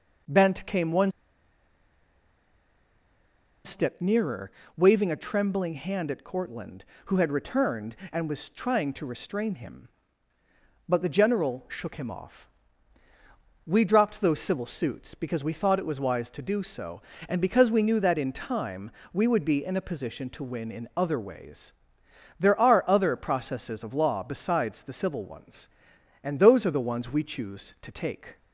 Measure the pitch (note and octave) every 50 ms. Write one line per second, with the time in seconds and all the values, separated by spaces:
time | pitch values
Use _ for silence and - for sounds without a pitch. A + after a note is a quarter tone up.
0 | _ _ _ _ _ - C#3+ F#3+ G3 G3 F#3 - - - - F#3 E3 D#3+ E3 F3+
1 | G3 G3 - _ _ _ _ _ _ _ _ _ _ _ _ _ _ _ _ _
2 | _ _ _ _ _ _ _ _ _ _ _ _ _ _ _ _ _ _ _ _
3 | _ _ _ _ _ _ _ _ _ _ _ _ _ - - - - C3 - _
4 | F3 F#3+ A3 A#3 G3+ C#3+ A2+ F#2+ G2 G2 _ - - - _ - F3 F#3+ G#3+ G3
5 | G#3 F3+ D#3 C#3+ - - - G3+ G3+ G3+ F#3+ G3 F#3 E3 D#3+ C3+ C3+ F#3 G3 F#3+
6 | E3 C#3+ C3+ - _ - - F#3 F#3 - A#2 A#2 F#2 F#2 F#2 F#2+ - _ - -
7 | _ - G3 F#3 F3 D3 C#3+ C#3+ - - - C4 C#4 F3+ B2 A2 G#2 A2+ - -
8 | F#3+ F3 - E3 E3 D3+ D3+ C#3+ - - _ - - B3 B3+ G#3+ D#3 C#3+ C3+ -
9 | D#3 B2 A#2+ - - - - G3+ G#3+ A3+ F#3 B2 A2+ A#2+ B2 C3 A2+ - _ _
10 | _ _ _ _ _ _ _ _ _ _ _ _ _ _ _ _ _ - F3 E3+
11 | F#3 F3 C3+ F#3+ G#3 A#3 B3 G#3 D#3+ C3+ A#2+ C3 - - - - - E3 - -
12 | C3+ A2+ F#2+ - - B2+ - - - _ _ _ _ _ _ _ _ _ _ _
13 | _ _ _ _ - - - _ _ _ _ _ _ D#3+ E3 A3 A3+ E3 G#3+ G#3+
14 | G#3 G3+ - - - E3+ D#3 - - - F3+ B2+ A#2+ - - - - C#3+ A2 -
15 | - - - _ - C#3+ E3+ D3+ C3+ D3+ D#3 - - G3 F#3+ F#3+ F#3+ D#3+ D3 C3+
16 | C#3 B2+ B2 A#2+ A#2+ - - - B2+ D3 G#3 G#3 F#3+ - - - G2+ E2+ E2+ -
17 | - - - - - - - F3+ F3 F#3 - B3 B3+ A3+ A3+ A3+ G#3+ G#3+ A3+ A3
18 | F#3 F3+ E3+ D#3 C#3 C3 C3 - - - B3+ A3 C#3+ G#2 F#2 F#2+ G2 A2+ - -
19 | - - - F3+ A3 A#3+ A#3+ G#3 C#3+ D#3+ D3 C#3+ C#3+ - F#3 F#3+ F#3 - F3+ C#3+
20 | C3+ A2+ - - C3+ B2+ - - C#3+ B2 B2 A#2 A2+ A2+ G2+ A2+ A#2 - _ F3
21 | F#3 D#3+ D#3+ A#2+ G2+ G2 E2 D#2+ - D2+ D2 - - - _ _ _ _ _ _
22 | _ _ _ - - - _ _ E3+ G3 G3+ - A3 B3+ A#3+ F#3 - - G3 G#3
23 | F#3+ E3 B2+ - - - C#3+ C3 - - C3+ A#2+ - - A2+ G#2+ - G#2+ B2 C#3+
24 | D#3 D3 A2+ G2 G2+ A#2+ C#3+ - - - F3 D#3+ B2+ A2 - - - - B2 -
25 | - F3+ D3 A#2 G2 F2+ D#2 - - - - - - _ _ _ _ _ _ _
26 | _ _ _ _ - C#3 D3 C3 F3+ A3 C4 B3 - F#3 C#3 C#3 A#2+ A#2+ A#2 A#2+
27 | A#2+ A#2 C3 D3+ D3 - - - A2+ G2 G2 F#2+ - - - _ - - - -
28 | - C#3+ - _ - - - _ _ _